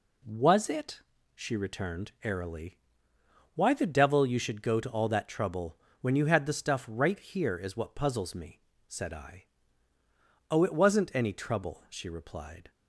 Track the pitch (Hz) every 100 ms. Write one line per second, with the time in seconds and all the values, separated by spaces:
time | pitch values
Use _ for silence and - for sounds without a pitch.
0 | _ _ 113 110 143 202 - 302 - -
1 | _ _ _ - - 110 98 - 95 85
2 | 104 _ 113 95 87 82 85 _ _ _
3 | _ _ _ _ _ - 208 285 220 139
4 | 139 143 135 120 - 107 120 113 - 110
5 | 110 107 - - 101 90 85 - _ _
6 | 127 135 147 165 143 143 - 135 120 110
7 | 151 202 - 196 143 87 95 113 110 -
8 | 143 120 90 90 80 - _ _ _ -
9 | 87 78 - 87 _ _ _ _ _ _
10 | _ _ _ _ _ 156 180 160 196 208
11 | 180 131 113 95 - 107 90 - _ -
12 | 90 82 - 80 73 80 - _